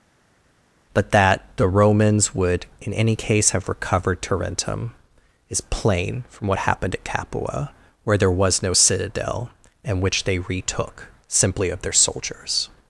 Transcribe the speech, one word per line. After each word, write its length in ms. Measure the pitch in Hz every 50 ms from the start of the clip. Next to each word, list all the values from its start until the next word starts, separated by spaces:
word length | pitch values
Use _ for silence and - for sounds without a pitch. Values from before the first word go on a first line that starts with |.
| _ _ _ _ _ _ _ _ _ _ _ _ _ _ _ _ _ _ -
But 180 | 110 101 -
that 300 | - 104 98 95 98 - - - -
the 100 | - 101
Romans 680 | 92 90 104 104 107 107 104 107 107 104 104 101 - -
would, 320 | 98 92 87 90 87 - - - _
in 120 | - 101 98
any 220 | 98 113 113 110
case, 360 | - - - 110 107 104 -
have 180 | - 98 - -
recovered 520 | 98 - - - - 92 - 95 90 -
Tarentum, 720 | - - 98 90 90 92 92 - - - 104 104 110 117 - _ _ _ _ _ _ _ _ _ _ _
is 120 | 117 -
plain 640 | - - - - - 113 95 87 90 101 110 123 123 _
from 180 | - - 110
what 120 | 98 98
happened 360 | - - - 98 - - 95 -
at 100 | - -
Capua, 680 | - - - - - - - - - - - 147 - - _ - _ _ _ _
where 140 | 110 107
there 140 | 95 98 95
was 300 | 90 90 98 95 90 -
no 120 | - 92
citadel, 760 | 90 - - - 95 95 95 98 - - - - - - 120 - _ _ _ - _ _ -
and 180 | - 98 92
which 220 | 95 92 - - -
they 140 | - 95
retook, 680 | 90 87 - 95 92 - - - - - - - - - - - _ _
simply 420 | _ - - - 98 92 - 98 85
of 120 | 80 -
their 100 | - -
soldiers. 800 | - - - - - - - - - - - - - - - - - _ _